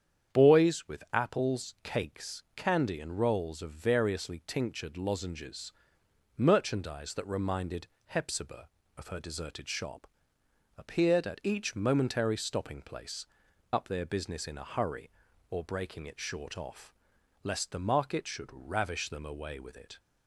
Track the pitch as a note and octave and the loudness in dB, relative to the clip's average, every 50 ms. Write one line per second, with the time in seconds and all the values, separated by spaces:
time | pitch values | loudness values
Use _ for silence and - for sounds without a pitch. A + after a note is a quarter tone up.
0 | _ _ _ _ _ _ _ C3+ C3+ C#3+ D#3 D#3+ E3 E3+ D#3+ - - - D2+ - | _ _ _ _ _ _ _ 10 12 12 12 12 10 6 4 0 -8 -10 -10 -10
1 | - _ - A#2 B2 - - B2+ C3 C3 C3 B2 - - - _ _ - - A#2+ | -6 _ 0 0 0 2 -2 0 0 0 0 -2 -6 -12 -16 _ _ -4 -2 -2
2 | F2+ D2+ _ - - - - - _ _ _ - - F#3+ F#3 E3+ C#3+ G2+ F2 D2 | -2 -2 _ -12 -12 -12 -12 -12 _ _ _ -2 0 2 4 4 2 2 0 -4
3 | D#2 D#2+ F2 G2 A#2 A#2+ A2 G2 E2+ D#2+ D#2 D#2 F2 D#2 D2+ D#2+ - A2+ A#2+ A#2+ | -6 -6 -2 2 2 4 4 2 0 -4 -6 -8 -10 -10 -10 -2 2 4 4 6
4 | A2+ G#2 F#2+ F#2 - - F2 E2 _ - - C#3 B2+ A2 E2+ - - D#2 D2 F2 | 4 2 2 0 -4 -8 -10 -10 _ -6 -2 -2 -2 -2 -4 -6 -10 -8 -6 -4
5 | F#2 G2+ G2+ F2+ F#2+ F2+ E2+ D2+ D2 C2 - - - - _ _ _ _ _ _ | -2 -2 -2 -2 -2 -6 -6 -8 -10 -12 -12 -12 -14 -14 _ _ _ _ _ _
6 | _ _ _ _ _ _ _ - A#2 D#3 G3+ G#3 - - B2 G2+ E2 E2+ D2 C#2+ | _ _ _ _ _ _ _ 2 6 6 6 6 4 0 -4 -4 -4 -6 -8 -10
7 | D2 - - - F#2+ G2 G2 F#2+ G2 F#2+ F#2+ F#2 F#2 E2+ E2+ F2 - _ _ _ | -10 -8 -8 -8 -4 -2 -2 0 0 0 0 0 -2 -4 -4 -6 -8 _ _ _
8 | _ _ - E3 - - - - G#2 - - - - _ _ _ _ _ _ - | _ _ -2 -2 -2 -2 -6 -6 -6 -8 -12 -16 -18 _ _ _ _ _ _ -16
9 | - - F#2 E2+ - E2 D#2 D#2+ E2 D2+ - - C2+ - - - - D2 - - | -12 -10 -10 -8 -8 -8 -8 -6 -8 -8 -10 -12 -10 -8 -6 -6 -6 -8 -10 -14
10 | - _ _ _ _ _ _ _ _ _ _ _ _ _ _ - - - - - | -18 _ _ _ _ _ _ _ _ _ _ _ _ _ _ -18 -16 -4 0 4
11 | E3+ E3+ E3+ F3 - G2 E2+ - - G3 G#3 G#3 G#3 - - F#2+ G2+ B2 C#3 C#3+ | 6 6 6 4 2 -2 -8 -2 -2 -2 -2 0 -2 -4 -4 0 2 4 6 4
12 | C3 A#2+ - A#2+ A2+ A2+ A2 - - - - G#2 - - D2 C#2+ - - - B1 | 4 2 2 2 2 2 2 0 -2 -2 -2 -4 -4 -4 -12 -12 -12 -12 -12 -12
13 | - - - - - _ _ _ _ _ _ _ _ _ - A2+ - - G2 F2+ | -10 -10 -10 -10 -12 _ _ _ _ _ _ _ _ _ -2 -2 -2 -2 -4 -4
14 | F2 E2 G#2 G2 E2+ - E2+ D#2 - - D2+ C#2 C#2+ - - C3+ A2 E2 C#2+ - | -2 -2 -2 -2 -2 -4 -8 -8 -8 -8 -10 -10 -12 -4 0 0 0 0 -2 -8
15 | - - _ _ _ _ _ _ _ _ - F2 D#2+ - F#2+ F#2 F#2+ - - F#2+ | -12 -16 _ _ _ _ _ _ _ _ -6 -6 -4 -4 -4 -4 -4 -6 -8 -12
16 | D2+ D2 D2 - - - F#2+ D#2 C#2+ - - F#2 D2+ B1+ - - - - _ _ | -12 -12 -10 -10 -8 -8 -6 -8 -8 -8 -8 -8 -10 -10 -12 -16 -20 -20 _ _
17 | _ _ _ _ _ _ _ _ _ G2+ F#2+ - - _ - F2+ F#2 G#2 B2+ D3 | _ _ _ _ _ _ _ _ _ -4 -4 -4 -4 _ -6 -4 0 2 2 2
18 | C#3 - - D#3+ - - - - C#2 - C2 C2 B1+ C#2 F#2 G#2+ G#2 F2 E2+ - | 2 0 -4 -4 -4 -6 -10 -10 -10 -12 -14 -16 -8 -2 0 0 0 0 -2 -6
19 | - - E2 D2+ D2+ D2+ D2+ D2 D2+ D2+ C#2+ C2+ B1+ B1+ - A#1+ - _ - - | -4 -6 -6 -8 -8 -8 -8 -8 -8 -8 -8 -8 -10 -14 -16 -16 -18 _ -18 -20
20 | _ _ _ _ _ | _ _ _ _ _